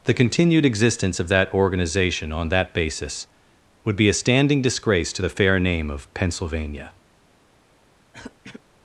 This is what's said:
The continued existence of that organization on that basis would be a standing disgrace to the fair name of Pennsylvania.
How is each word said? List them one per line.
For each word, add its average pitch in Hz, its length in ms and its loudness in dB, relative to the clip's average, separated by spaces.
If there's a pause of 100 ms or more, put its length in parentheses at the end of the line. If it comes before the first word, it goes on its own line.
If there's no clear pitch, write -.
The 123 100 2
continued 160 500 2
existence 107 540 0
of 87 80 -4
that 95 260 2
organization 90 760 0
on 80 180 -4
that 92 240 0
basis 78 540 -6 (580)
would 107 100 0
be 104 140 4
a 95 40 2
standing 139 480 2
disgrace 110 520 -2
to 95 100 -6
the 90 80 -2
fair 95 300 2
name 85 320 -2
of 71 220 -12
Pennsylvania. 78 800 -6 (1900)